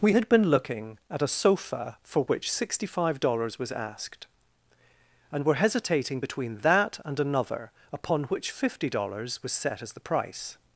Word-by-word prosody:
We 210 -1 +7
had 230 +1 +4
been 220 -7 +7
looking 120 -6 0
at 145 - -5
a 145 - +2
sofa 195 +7 +1
for - - 0
which - - -1
sixty 215 - -1
five 165 -7 -1
dollars 115 -3 0
was 125 -2 -5
asked; 110 -1 -8 1.0
and 145 -1 -3
were 155 -1 +4
hesitating 170 - +1
between 115 -6 -6
that 195 +6 +5
and 145 -2 -7
another 140 -5 -1 0.2
upon 155 -4 -1
which 195 - -3
fifty 255 - -2
dollars 105 +5 -4
was - - -4
set - - -2
as - - -10
the - - -17
price. - - -4
145 Hz, 165 wpm, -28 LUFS, 125-195 Hz, 1.0 s, We